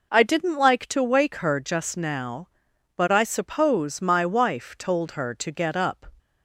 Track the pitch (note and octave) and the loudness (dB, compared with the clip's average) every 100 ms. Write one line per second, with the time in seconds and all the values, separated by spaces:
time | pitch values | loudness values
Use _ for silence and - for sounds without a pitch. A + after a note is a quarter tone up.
0 | _ A3 A#3 D#4+ F4 D4 C4+ B3 - C#4 | _ 2 4 2 -2 4 4 4 -2 -2
1 | B3 C4+ D4 - E3+ C#3+ C3+ E3+ - F3+ | 2 2 0 -2 -2 -2 -2 -6 -4 -6
2 | D#3+ C#3+ B2 A#2+ F3+ _ _ _ _ - | -4 -4 -6 -10 -14 _ _ _ _ -2
3 | F3+ G3+ A3+ - G3 - D#4 G#3 D3 - | 2 4 2 -2 -6 0 2 2 -2 -4
4 | F3+ F3 F3 A3 A#3+ B2+ - - - F3 | 0 2 2 2 0 -2 -10 -10 -2 -2
5 | E3 - B2 A#2 - D3 E3 F3 F3 - | -2 -4 -6 -6 -8 -4 -2 0 -2 -4
6 | - - _ _ | -18 -20 _ _